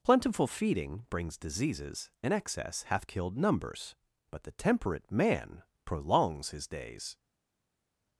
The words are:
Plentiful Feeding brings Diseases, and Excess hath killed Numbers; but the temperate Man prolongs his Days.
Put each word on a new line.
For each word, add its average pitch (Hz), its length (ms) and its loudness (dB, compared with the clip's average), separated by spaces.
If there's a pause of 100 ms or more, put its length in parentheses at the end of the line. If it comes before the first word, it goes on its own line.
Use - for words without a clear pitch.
Plentiful 240 440 6
Feeding 107 640 0
brings 85 260 -2
Diseases, 78 720 -4 (140)
and 143 100 2
Excess - 560 -4
hath 98 160 0
killed 92 320 -4
Numbers; 143 560 0 (380)
but - 140 -10
the 76 60 -12
temperate 170 600 0
Man 98 500 0 (220)
prolongs 82 680 0
his 73 160 -10
Days. 60 520 -10 (1000)